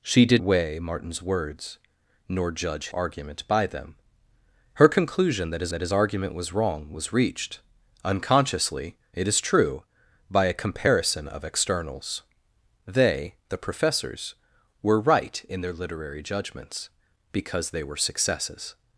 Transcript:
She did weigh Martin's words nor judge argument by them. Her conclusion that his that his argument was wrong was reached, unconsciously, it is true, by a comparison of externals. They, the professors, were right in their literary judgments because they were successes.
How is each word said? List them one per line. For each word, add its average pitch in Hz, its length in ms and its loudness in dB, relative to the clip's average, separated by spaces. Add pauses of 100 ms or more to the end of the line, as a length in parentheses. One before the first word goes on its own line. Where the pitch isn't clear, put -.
She 123 220 8
did 120 160 6
weigh 85 380 2
Martin's 85 420 -6
words 85 560 -4 (500)
nor 90 220 0
judge 82 400 -4
argument 78 580 -6
by 107 180 4
them. 78 300 -8 (800)
Her 151 120 -4
conclusion 151 640 -4
that 85 140 -6
his 85 100 -6
that 82 140 -6
his 87 100 -4
argument 98 420 -2
was 85 200 -8
wrong 82 360 -4
was - 220 -10
reached, - 480 -2 (420)
unconsciously, 92 920 0 (180)
it 92 140 0
is - 140 2
true, 82 420 4 (460)
by 95 160 6
a 90 80 2
comparison 90 760 2
of - 160 -10
externals. 78 760 -2 (680)
They, 92 460 2 (160)
the 92 80 -2
professors, - 800 -2 (460)
were 107 200 6
right - 480 2
in 92 100 -4
their 90 140 -2
literary 78 480 -6
judgments - 680 -6 (460)
because 90 380 -2
they 80 120 -2
were 71 140 -8
successes. - 760 -2 (240)